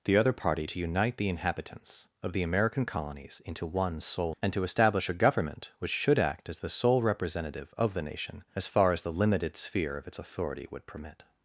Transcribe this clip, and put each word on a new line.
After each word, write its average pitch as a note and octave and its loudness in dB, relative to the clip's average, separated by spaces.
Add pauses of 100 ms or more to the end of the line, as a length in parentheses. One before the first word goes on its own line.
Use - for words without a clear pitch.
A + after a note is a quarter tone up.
The G2 6
other A#2+ 6
party D#2+ 0
to - -6
unite F#2 0
the G2+ 0
inhabitants - -6 (160)
of F#2+ -4
the F#2 0
American G#2 2
colonies D2 -6
into E2+ -6
one F2 0
sole E2 -2
and G2 0
to F#2+ 0
establish G2+ 4
a F2 -4
Government G#2 2 (100)
which F2 -4
should - 2
act D2 0
as E2 -10
the E2 -6
sole B2 4
representative E2+ -2
of A2+ 2
the F2+ -2
nation, D2+ -8 (120)
as G2 0
far F#2+ 6
as E2+ -2
the E2+ -4
limited F#2 2
sphere D2 -2
of C#2+ -12
its - -10
authority D2 -6
would C#2+ -12
permit. D2+ -14 (200)